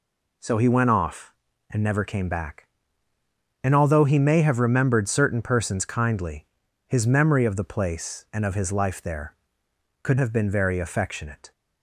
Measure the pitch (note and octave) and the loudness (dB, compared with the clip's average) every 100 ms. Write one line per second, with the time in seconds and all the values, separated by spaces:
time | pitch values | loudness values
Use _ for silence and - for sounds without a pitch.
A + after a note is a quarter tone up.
0 | _ _ _ _ - A2 B2 B2 B2 G#2+ | _ _ _ _ -4 0 2 2 4 2
1 | D#2+ - - _ _ _ _ G#2+ G#2+ G#2 | 0 -6 -20 _ _ _ _ -4 -2 -2
2 | F#2+ G#2 F2+ E2+ D2+ - _ _ _ _ | -4 -6 -4 -4 -8 -14 _ _ _ _
3 | _ _ _ _ _ _ C3 C#3+ D3 D3+ | _ _ _ _ _ _ 2 4 6 6
4 | C#3+ D3 C#3 E3 D#3 A#2+ A#2+ B2 C3+ A#2 | 4 4 4 4 2 2 2 2 2 2
5 | G2+ - C#3+ A#2 - B2 - F#2+ - - | 0 0 0 0 0 -2 0 -6 -4 -2
6 | A#2 G#2+ F2 D2 _ _ _ _ _ C3 | -2 -2 -6 -10 _ _ _ _ _ 0
7 | A2 C3+ D#3 C#3 A#2 G2 G2 - F#2 E2 | 2 2 4 2 0 -2 -6 -4 -4 -4
8 | - - _ G#2+ G#2 G2 F2+ G2 G2 - | -10 -14 _ -6 -4 -2 -4 -2 -2 -4
9 | F2 D2+ D2 _ _ _ _ _ _ _ | -8 -8 -10 _ _ _ _ _ _ _
10 | - C3 B2+ A2+ G#2 G#2 F#2+ F2+ E2+ - | -2 0 0 -2 -2 0 0 -2 -4 -4
11 | F#2 - D2+ - - _ _ _ | -4 -6 -14 -16 -20 _ _ _